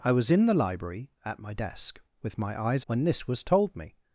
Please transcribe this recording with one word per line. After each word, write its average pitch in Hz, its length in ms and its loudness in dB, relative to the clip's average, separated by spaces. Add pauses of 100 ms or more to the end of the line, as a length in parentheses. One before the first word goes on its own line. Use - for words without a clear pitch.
I 127 80 2
was 123 200 4
in 208 160 6
the 220 80 4
library, 92 560 -2 (120)
at 107 140 -6
my 104 160 -12
desk, - 480 -6 (220)
with - 160 -6
my 107 200 -4
eyes 120 280 0
when 120 180 0
this - 240 0
was 123 160 -2
told 202 320 2
me. 78 180 -12 (200)